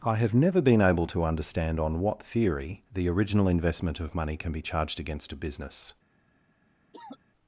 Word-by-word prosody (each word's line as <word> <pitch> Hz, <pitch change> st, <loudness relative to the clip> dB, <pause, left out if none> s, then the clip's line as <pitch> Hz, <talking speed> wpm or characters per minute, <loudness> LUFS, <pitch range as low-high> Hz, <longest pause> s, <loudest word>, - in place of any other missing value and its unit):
I 115 Hz, -1 st, +1 dB
have 115 Hz, 0 st, +1 dB
never 180 Hz, +9 st, +5 dB
been 120 Hz, -8 st, +6 dB
able 90 Hz, -3 st, +5 dB
to 85 Hz, 0 st, -2 dB
understand 80 Hz, 0 st, -1 dB
on 80 Hz, +1 st, -1 dB
what 105 Hz, +4 st, -2 dB
theory 95 Hz, -3 st, -2 dB
the 90 Hz, -2 st, -2 dB
original 100 Hz, +2 st, +2 dB
investment 85 Hz, -1 st, 0 dB
of 80 Hz, -1 st, -8 dB
money 80 Hz, -2 st, -3 dB
can 85 Hz, +1 st, -7 dB
be 80 Hz, 0 st, -7 dB
charged 80 Hz, -2 st, -2 dB
against 75 Hz, -2 st, -6 dB
a -, -, -10 dB
business. -, -, -8 dB
85 Hz, 170 wpm, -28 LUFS, 80-105 Hz, -, been